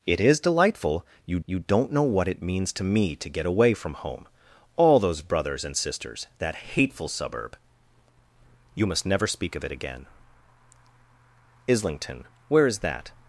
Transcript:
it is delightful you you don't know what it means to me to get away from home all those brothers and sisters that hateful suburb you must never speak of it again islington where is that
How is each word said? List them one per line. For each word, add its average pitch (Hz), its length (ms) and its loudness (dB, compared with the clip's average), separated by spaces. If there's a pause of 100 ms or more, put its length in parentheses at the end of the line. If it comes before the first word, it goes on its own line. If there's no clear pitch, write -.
it 87 140 2
is 135 200 4
delightful 170 640 0 (200)
you 90 200 -2
you 92 140 -4
don't 107 340 2
know 147 100 2
what 95 260 2
it 92 140 -4
means 90 300 -2
to - 120 -6
me 95 320 2
to - 120 -12
get 78 180 -4
away 107 280 4
from 82 200 -8
home - 320 -10 (500)
all 160 220 8
those 87 220 2
brothers 71 420 -2
and 69 140 -8
sisters - 500 -8 (120)
that 80 160 -4
hateful - 520 -2
suburb 58 500 -8 (1200)
you 107 120 2
must 87 180 -4
never 95 220 2
speak - 280 -6
of 73 100 -8
it 69 80 -6
again 69 340 -10 (1600)
islington 80 560 -2 (240)
where 147 180 6
is 107 120 -2
that - 340 -6 (160)